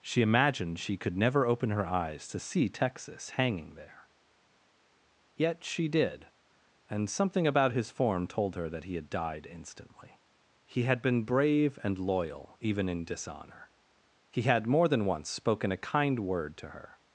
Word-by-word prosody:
She 120 - +2
imagined 110 -7 +3
she 100 +2 -3
could 90 - -4
never 125 +7 +4
open 120 0 +1
her 105 -1 0
eyes 80 -5 -3
to - - -6
see - - 0
Texas - - -5
hanging 115 -12 -1
there. - - -20 1.3
Yet 165 +2 0
she 165 -2 -2
did 160 +1 0 0.6
and 105 -1 -3
something 190 - +1
about 140 -3 +5
his 120 -3 -2
form 100 -9 0
told 100 -3 -2
her 85 -2 -4
that 80 -1 -9
he 90 -1 -6
had 75 -3 -10
died 80 -5 -5
instantly. - - -18 0.5
He 125 - -2
had 125 -1 +2
been 120 -2 +2
brave 140 +4 +3
and 100 -2 0
loyal 95 -3 -3
even 100 -3 -1
in 85 -1 -4
dishonor. - - -10 0.6
He - - 0
had 115 -3 +3
more 165 +7 +5
than 125 -8 +2
once 85 -5 -2
spoken 105 -3 0
a 95 - -1
kind 140 +4 +1
word 90 -7 -3
to - - -13
her. - - -17
110 Hz, 170 wpm, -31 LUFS, 90-130 Hz, 1.3 s, about